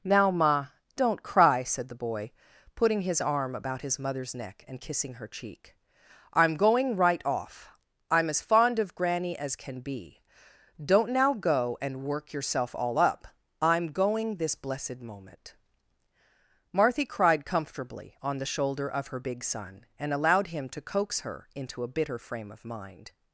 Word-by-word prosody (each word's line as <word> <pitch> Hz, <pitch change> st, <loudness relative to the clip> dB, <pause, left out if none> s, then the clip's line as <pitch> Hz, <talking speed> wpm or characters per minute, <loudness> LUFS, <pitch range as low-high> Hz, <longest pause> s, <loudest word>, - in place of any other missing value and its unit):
"Now, 200 Hz, 0 st, +6 dB
ma, 150 Hz, -5 st, +3 dB, 0.3 s
don't 240 Hz, -6 st, +1 dB
cry," 170 Hz, -9 st, +6 dB
said 125 Hz, -1 st, -3 dB
the 120 Hz, -, -13 dB
boy 115 Hz, -2 st, -6 dB, 0.4 s
putting 220 Hz, -3 st, +2 dB
his 180 Hz, -3 st, 0 dB
arm 140 Hz, -3 st, -1 dB
about 130 Hz, +1 st, -6 dB
his 140 Hz, 0 st, -1 dB
mother's 130 Hz, -2 st, -5 dB
neck 115 Hz, -6 st, -11 dB
and 130 Hz, -1 st, -12 dB
kissing 140 Hz, -4 st, -4 dB
her 115 Hz, -2 st, -11 dB
cheek. -, -, -13 dB, 0.6 s
"I'm 165 Hz, -1 st, +5 dB
going 235 Hz, -, +4 dB
right 175 Hz, -2 st, +4 dB
off. -, -, -4 dB, 0.4 s
I'm 165 Hz, 0 st, +4 dB
as 150 Hz, -, +1 dB
fond 230 Hz, +1 st, +5 dB
of 205 Hz, -5 st, -2 dB
granny 175 Hz, 0 st, -1 dB
as 145 Hz, -2 st, -4 dB
can 130 Hz, -2 st, -11 dB
be. 125 Hz, -9 st, -10 dB, 0.6 s
Don't 200 Hz, +9 st, +4 dB
now 265 Hz, +2 st, +4 dB
go 140 Hz, -, 0 dB
and 135 Hz, -1 st, -6 dB
work 150 Hz, +1 st, -5 dB
yourself 135 Hz, -4 st, -2 dB
all 120 Hz, -1 st, -3 dB
up. -, -, +3 dB, 0.3 s
I'm 165 Hz, 0 st, +3 dB
going 210 Hz, +5 st, 0 dB
this 160 Hz, -3 st, -1 dB
blessed 130 Hz, -2 st, -7 dB
moment." 100 Hz, -6 st, -16 dB, 1.2 s
Marthy 235 Hz, +10 st, +4 dB
cried 165 Hz, -, +3 dB
comfortably 155 Hz, -7 st, -5 dB
on 140 Hz, 0 st, -3 dB
the 135 Hz, +1 st, -4 dB
shoulder 140 Hz, -1 st, -2 dB
of 140 Hz, -2 st, -4 dB
her 130 Hz, +1 st, -8 dB
big 125 Hz, -1 st, -7 dB
son 100 Hz, 0 st, -6 dB
and 145 Hz, 0 st, -4 dB
allowed 175 Hz, +7 st, +4 dB
him 150 Hz, -6 st, -7 dB
to 150 Hz, -, -9 dB
coax 200 Hz, +7 st, -2 dB
her -, -, -10 dB
into 130 Hz, -3 st, -8 dB
a 120 Hz, +1 st, -7 dB
bitter 145 Hz, -6 st, -2 dB
frame 115 Hz, -3 st, -10 dB
of 110 Hz, +1 st, -20 dB
mind. 100 Hz, -5 st, -12 dB
145 Hz, 165 wpm, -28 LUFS, 125-180 Hz, 1.2 s, Now